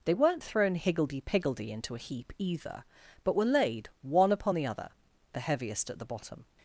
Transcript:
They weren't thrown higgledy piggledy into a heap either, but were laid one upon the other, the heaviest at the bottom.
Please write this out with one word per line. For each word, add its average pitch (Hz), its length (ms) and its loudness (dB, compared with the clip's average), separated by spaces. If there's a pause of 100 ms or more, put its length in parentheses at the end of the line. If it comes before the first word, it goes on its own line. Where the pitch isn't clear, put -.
They 170 100 4
weren't 311 280 4
thrown 202 340 2
higgledy 156 460 0
piggledy 123 500 0
into 113 240 -8
a 117 80 -10
heap 123 360 -10
either, 175 460 -4 (400)
but 185 120 2
were 208 100 4
laid 196 440 2 (120)
one 180 300 4
upon 202 240 0
the 156 120 -2
other, - 240 -6 (440)
the 131 60 -6
heaviest 123 500 -4
at 101 100 -10
the 113 60 -8
bottom. 113 400 -12 (180)